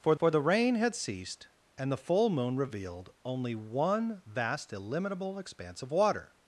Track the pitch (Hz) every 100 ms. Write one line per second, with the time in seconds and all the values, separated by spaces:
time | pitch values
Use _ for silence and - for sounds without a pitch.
0 | 160 156 165 156 143 208 240 233 233 -
1 | - 95 92 - - _ _ - 131 131
2 | - 180 226 156 123 131 139 104 92 87
3 | 92 _ 127 127 123 113 107 123 165 208
4 | 226 202 113 107 117 143 - 101 101 147
5 | 196 190 190 196 190 - 90 90 127 160
6 | 208 135 - _